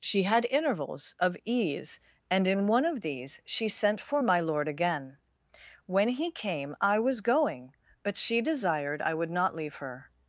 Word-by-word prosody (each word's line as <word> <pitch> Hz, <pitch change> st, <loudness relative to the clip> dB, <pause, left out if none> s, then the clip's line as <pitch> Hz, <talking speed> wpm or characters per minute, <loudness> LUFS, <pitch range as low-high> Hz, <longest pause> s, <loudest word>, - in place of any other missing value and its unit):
She 200 Hz, -2 st, +2 dB
had 230 Hz, +5 st, +3 dB
intervals 245 Hz, -, -1 dB
of 180 Hz, 0 st, +2 dB
ease, 225 Hz, -9 st, -1 dB, 0.3 s
and 185 Hz, 0 st, +3 dB
in 195 Hz, +1 st, +2 dB
one 235 Hz, +7 st, +4 dB
of 325 Hz, -8 st, -1 dB
these 135 Hz, -4 st, -5 dB
she 220 Hz, -1 st, 0 dB
sent 205 Hz, 0 st, +2 dB
for 290 Hz, -1 st, 0 dB
my 180 Hz, -8 st, +4 dB
lord 155 Hz, -3 st, -1 dB
again; 150 Hz, -3 st, -2 dB, 0.7 s
when 195 Hz, +4 st, +3 dB
he 310 Hz, +8 st, -1 dB
came, 150 Hz, -, -5 dB
I 205 Hz, +2 st, +4 dB
was 255 Hz, 0 st, +1 dB
going, 220 Hz, -, 0 dB, 0.3 s
but 205 Hz, -1 st, -3 dB
she 230 Hz, 0 st, +2 dB
desired 165 Hz, -, -1 dB
I -, -, 0 dB
would 165 Hz, +1 st, -2 dB
not 180 Hz, 0 st, +1 dB
leave 150 Hz, -3 st, -6 dB
her. 130 Hz, -2 st, -10 dB
190 Hz, 175 wpm, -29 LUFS, 150-230 Hz, 0.7 s, one